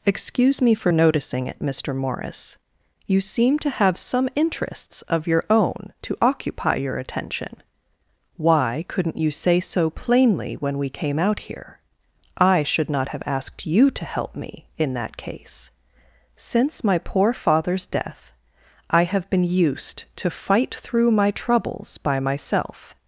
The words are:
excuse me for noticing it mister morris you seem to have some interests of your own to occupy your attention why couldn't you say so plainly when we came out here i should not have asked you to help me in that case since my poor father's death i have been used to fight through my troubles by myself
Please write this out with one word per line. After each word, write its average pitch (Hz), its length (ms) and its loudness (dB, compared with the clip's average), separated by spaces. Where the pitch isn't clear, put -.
excuse 247 600 2
me 233 100 6
for 190 180 2
noticing 151 580 2
it - 140 -10
mister 139 320 -4
morris - 640 -6
you 190 140 2
seem 247 380 2
to 294 140 -2
have 190 260 2
some 254 380 -2
interests - 760 -2
of 165 160 0
your 165 240 2
own - 500 2
to - 220 -4
occupy - 540 0
your 131 240 -4
attention - 580 -6
why 151 500 2
couldn't 160 300 -2
you 156 140 0
say 175 280 2
so 170 300 0
plainly 220 720 2
when 139 180 -2
we 139 140 -2
came 143 260 -2
out 202 220 0
here - 400 -14
i 180 240 4
should 147 260 -2
not 139 220 -2
have - 160 -8
asked - 400 -6
you 220 240 4
to - 160 -4
help - 300 -6
me - 320 -12
in 139 160 0
that 120 240 -6
case - 540 -12
since - 480 -2
my 190 160 2
poor 202 340 2
father's 165 540 0
death - 440 -6
i 170 140 4
have 180 260 -2
been 185 120 4
used 175 600 0
to - 120 -2
fight - 460 0
through 233 340 2
my 208 220 4
troubles - 680 -2
by 139 220 -2
myself - 720 -2